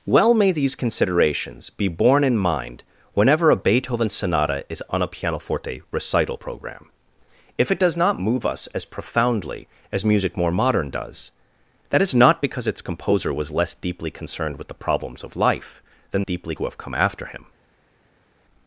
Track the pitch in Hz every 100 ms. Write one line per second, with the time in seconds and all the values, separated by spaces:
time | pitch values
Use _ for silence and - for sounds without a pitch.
0 | - 135 220 233 196 160 139 - 123 -
1 | 95 87 78 73 - 60 - - 98 80
2 | 113 139 139 117 92 73 60 62 - _
3 | _ - 113 156 160 113 - 117 135 117
4 | 113 - 95 80 73 69 - 82 - 92
5 | 90 - 87 78 - 78 - 64 _ 80
6 | - 87 78 60 - 58 57 - - _
7 | _ _ _ _ _ - - 185 180 160
8 | 180 - 98 123 87 65 - - - -
9 | - 117 123 113 73 55 - _ _ 98
10 | 104 107 92 - 87 90 127 110 71 64
11 | 55 - - _ _ _ _ _ _ 143
12 | 190 123 127 160 143 - 113 - - 85
13 | - 101 80 71 76 76 85 - 90 87
14 | 80 - 78 - 78 73 71 - - 76
15 | 67 64 71 82 113 73 - - _ _
16 | _ 101 101 90 82 73 67 - - 65
17 | 92 - - - - _ _ _ _ _
18 | _ _ _ _ _ _